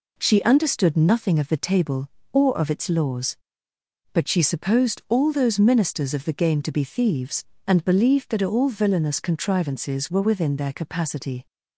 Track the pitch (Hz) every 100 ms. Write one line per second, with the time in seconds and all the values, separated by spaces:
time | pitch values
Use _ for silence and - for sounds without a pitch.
0 | _ _ - 202 - 277 311 - 175 151
1 | 160 233 - 160 143 156 - 190 151 135
2 | 139 - - 277 277 - 151 151 - 165
3 | 143 123 127 - _ _ _ _ _ _
4 | _ 180 151 180 - 160 - 233 254 -
5 | _ 247 302 285 247 208 208 254 185 -
6 | 139 139 160 147 165 151 151 143 139 -
7 | 240 143 127 - - - - 185 185 185
8 | 240 277 - 208 190 220 269 208 202 185
9 | 151 - - 165 - 185 151 131 - 135
10 | - 190 202 196 156 139 139 - 160 170
11 | 160 139 139 127 - _ _